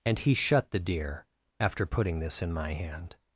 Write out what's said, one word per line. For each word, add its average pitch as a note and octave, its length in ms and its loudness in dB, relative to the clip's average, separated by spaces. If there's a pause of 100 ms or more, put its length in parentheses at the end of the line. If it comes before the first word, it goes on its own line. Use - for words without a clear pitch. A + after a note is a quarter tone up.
And A2+ 140 2
he C#3 140 4
shut - 380 2
the G2 80 0
deer, D#2 460 -4 (340)
after G#2 260 2
putting F2 340 0
this E2 220 0
in E2+ 100 -2
my D#2 220 -2
hand." D#2+ 420 -8 (200)